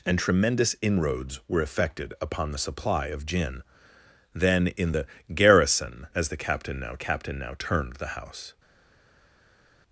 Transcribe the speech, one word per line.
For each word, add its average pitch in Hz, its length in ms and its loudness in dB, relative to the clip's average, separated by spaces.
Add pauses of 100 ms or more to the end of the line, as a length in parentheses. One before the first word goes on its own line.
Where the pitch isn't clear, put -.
and 90 120 2
tremendous 113 640 2
inroads 69 640 0
were 87 140 2
effected 73 600 -4
upon 78 300 -4
the 71 60 -6
supply 76 500 -4
of 76 180 -8
gin 76 360 -2 (720)
then 90 340 4 (100)
in 82 160 0
the 78 160 -2 (260)
"garrison," 71 800 6
as 82 160 -2
the - 80 -6
Captain 67 420 -6
now 62 180 -8
Captain 71 400 -4
now 64 200 -8
termed 67 380 -2
the - 180 -8
house. - 400 -14 (1400)